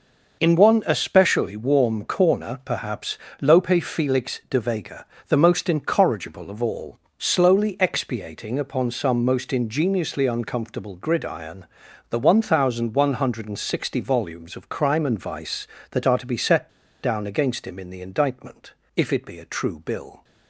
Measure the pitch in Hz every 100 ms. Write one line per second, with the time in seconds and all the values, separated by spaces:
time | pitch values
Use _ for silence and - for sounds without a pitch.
0 | _ _ _ _ 165 170 214 226 175 151
1 | - 190 175 165 92 104 120 143 120 110
2 | - - 180 107 82 131 - 110 107 107
3 | - - - - 139 175 180 180 - -
4 | 147 131 127 - _ 127 117 113 - -
5 | - - _ 147 170 175 - 156 - -
6 | 180 104 85 80 85 107 117 92 78 -
7 | _ _ - - 180 196 214 - 185 -
8 | - 117 85 80 107 131 139 131 123 -
9 | 139 120 123 127 - 131 113 117 180 196
10 | 156 - 131 117 110 120 113 120 101 92
11 | 147 165 90 80 80 92 - _ - -
12 | _ 120 135 214 - 156 135 117 117 117
13 | 143 123 131 113 104 101 - - - 131
14 | 110 131 90 85 82 104 - - 143 156
15 | 147 104 92 78 82 - - - - 131
16 | 127 123 123 123 - 165 - _ _ _
17 | 127 107 101 101 139 - - 92 90 92
18 | 92 95 143 - - - - _ _ -
19 | 139 131 - 87 80 - 113 80 - 107
20 | 67 - _ _